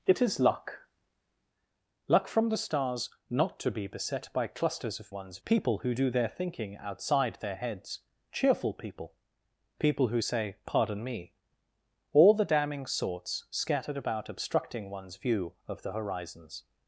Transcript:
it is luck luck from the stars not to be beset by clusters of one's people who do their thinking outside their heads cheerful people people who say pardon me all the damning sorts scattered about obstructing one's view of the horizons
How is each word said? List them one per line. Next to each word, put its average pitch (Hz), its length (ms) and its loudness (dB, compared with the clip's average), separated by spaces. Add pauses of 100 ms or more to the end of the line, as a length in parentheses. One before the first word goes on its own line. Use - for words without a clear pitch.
it 185 140 6
is 233 180 2
luck - 400 2 (1300)
luck - 200 4
from 226 220 2
the 214 80 -2
stars 127 540 -4 (180)
not 147 300 0
to 135 100 0
be 104 160 -4
beset - 480 -6
by 120 140 0
clusters - 520 -4
of - 160 -14
one's 95 340 -12
people 127 340 2
who 123 160 0
do 131 160 2
their 120 180 0
thinking 113 500 -6
outside 113 600 -2
their 101 160 -4
heads 110 460 -8 (320)
cheerful 214 420 2
people - 400 -10 (640)
people 143 300 2
who 117 120 0
say 110 460 -2
pardon 107 400 0
me 120 300 -8 (760)
all 170 200 10
the 202 140 2
damning 147 400 0
sorts - 640 -4
scattered 139 480 -2
about 113 320 -4
obstructing 107 580 -4
one's 95 280 -10
view 101 360 0 (160)
of 98 140 -6
the 95 100 -6
horizons 90 720 -8 (240)